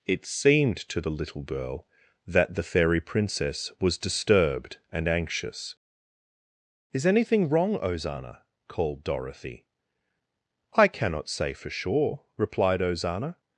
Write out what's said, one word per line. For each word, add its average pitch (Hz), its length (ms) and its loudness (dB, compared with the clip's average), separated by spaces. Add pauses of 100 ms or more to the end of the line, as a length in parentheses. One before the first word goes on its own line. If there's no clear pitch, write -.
It 92 200 -2
seemed 143 520 4 (120)
to 87 120 -4
the 82 120 -2
little 76 320 -6
girl 65 420 -6 (400)
that 87 300 2
the 92 80 -2
Fairy 85 380 4
Princess - 800 -2
was 90 180 2
disturbed 82 800 2 (140)
and 82 160 -2
anxious. - 680 -4 (1200)
"Is 135 120 -2
anything 208 440 4
wrong, 175 300 2
Ozana?" 76 600 -4 (280)
called 73 360 -4
Dorothy. 65 600 -8 (1080)
"I 214 140 8
cannot 82 400 -2
say 71 260 -4
for - 160 -12
sure," 127 520 -2 (160)
replied 95 440 0
Ozana. 90 540 -2 (240)